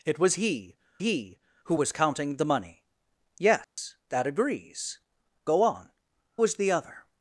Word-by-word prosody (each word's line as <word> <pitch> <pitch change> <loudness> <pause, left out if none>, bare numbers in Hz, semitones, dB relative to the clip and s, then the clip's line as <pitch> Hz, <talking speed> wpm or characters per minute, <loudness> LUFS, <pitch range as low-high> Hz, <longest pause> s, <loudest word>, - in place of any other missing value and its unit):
It 155 -1 -1
was 185 0 +6
he 110 - -2 0.2
he 115 - -2 0.3
who 170 - +1
was 145 -4 +2
counting 145 -2 0
the 155 - +1
money." 95 - -2 0.5
"Yes, - - +2 0.2
that 125 +1 0
agrees. 225 - -3 0.4
Go - - +4
on. - - +1 0.5
Was 220 -1 +3
the 200 -2 +2
other?" 170 -4 -3
155 Hz, 140 wpm, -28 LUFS, 135-190 Hz, 0.5 s, was